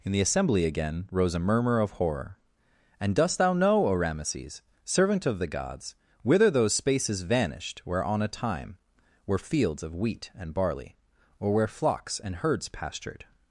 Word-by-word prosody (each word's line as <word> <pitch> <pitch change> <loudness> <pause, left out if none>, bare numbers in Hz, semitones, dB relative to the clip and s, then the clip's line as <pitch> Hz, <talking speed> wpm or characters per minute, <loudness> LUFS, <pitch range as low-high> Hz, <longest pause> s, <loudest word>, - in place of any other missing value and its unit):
In 95 - -4
the 100 0 +2
assembly 100 - +3
again 80 +3 -3
rose 90 -1 +1
a - - -1
murmur 115 +6 +2
of 105 -2 +1
horror. 75 -9 -4 0.6
"And 100 0 -1
dost 175 +4 +3
thou 185 -1 +4
know, 200 +3 +5
O - - +2
Rameses, 80 -4 -4 0.2
servant 190 -2 +2
of 120 -7 0
the 90 - -2
gods, 70 -4 -8 0.3
whither 190 - +7
those 115 - +3
spaces 130 -8 +1
vanished 100 - -1
where 90 +1 -1
on 105 +1 -1
a - - 0
time 105 - -6 0.5
were - - +1
fields 75 -2 -1
of 80 +1 -9
wheat 105 +5 -4
and 80 -1 -12
barley, 95 -1 -3 0.4
or 100 0 0
where 110 +1 +3
flocks - - -2
and 95 -4 -8
herds - - -1
pastured? - - -10
100 Hz, 175 wpm, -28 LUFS, 85-125 Hz, 0.6 s, whither